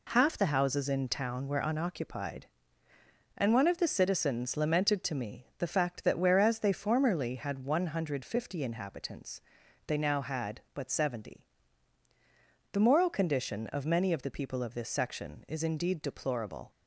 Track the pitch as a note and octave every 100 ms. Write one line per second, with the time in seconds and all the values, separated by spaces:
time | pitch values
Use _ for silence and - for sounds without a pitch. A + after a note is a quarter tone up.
0 | - A#3 D4 - F3 C#3+ C#3 C#3 C#3 C3+
1 | C3 - B2+ B2+ C#3 C#3+ D3+ D#3 F3 -
2 | - A2 F#2+ - - _ _ _ _ -
3 | _ _ _ - G#3 A#3 D#4 F4 E4+ -
4 | F#3 F#3+ D3 A#2+ B2 - D3+ E3 G3+ G#3
5 | - D3 A2+ A#2 - _ E3+ G3 F3 -
6 | F3+ - F3+ F#3 G#3+ A3+ G3+ F#3 G#3 B3
7 | C#4 E3+ A#2+ B2+ C#3+ C3+ C3 D#3+ F3+ D#3+
8 | D#3 C#3 - A#3+ - E3+ B2+ A2+ G2+ D#2+
9 | - G#2+ - - _ _ _ _ - D3+
10 | D3+ C#3+ A#2+ C3 G#2+ A2 _ - B2+ -
11 | D3+ A#2 G#2 - _ _ _ _ _ _
12 | _ _ _ _ _ _ _ G3+ A3 D4+
13 | F4+ - F3 C3+ - G#2+ A2+ C#3+ C#3 E3+
14 | F#3+ D#3 C3 - C3+ B2+ A#2+ A#2 A2+ -
15 | B2+ - D#2 D2+ - D#3 D#3+ D#3 F3 E3+
16 | C#3 - C#3 B2 G#2 C#2+ - _